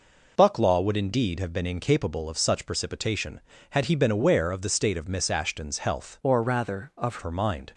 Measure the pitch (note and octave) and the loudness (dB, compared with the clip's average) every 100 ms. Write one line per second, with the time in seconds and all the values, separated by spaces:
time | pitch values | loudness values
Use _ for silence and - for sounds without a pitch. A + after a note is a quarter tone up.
0 | _ _ _ - G3+ - G#2 F2+ G2 G#2 | _ _ _ 6 6 6 4 4 2 0
1 | G2 B2+ G#2+ E2 F2+ F2+ F2+ F2+ - D3+ | 0 0 0 -2 -4 -2 -2 -2 2 2
2 | F#2 D#2+ D#2 E2 - F#2+ - - F2 E2+ | 2 -4 -4 -2 0 0 -2 -6 -4 -4
3 | A2 G#2 - - _ - - C#3+ C#3 D#3+ | -4 -2 -4 -10 _ -20 -2 -2 2 2
4 | C3 G#2 D3+ C3+ E2 F#2 G2 - A2+ E2 | 2 4 4 4 2 -4 -4 0 0 -2
5 | D#2 F#2 - F2 D#2 - D2+ - A#2 C#2+ | -4 -4 -2 -2 -2 -6 -8 -4 -4 -4
6 | - - C3+ B2 A#2 B2 A2+ G2 C#3 - | -8 -6 0 2 2 -2 -4 -8 -10 -6
7 | A#2+ - E2+ E2+ G#2+ D#2 C2+ | -6 -6 -6 -2 -2 -2 -8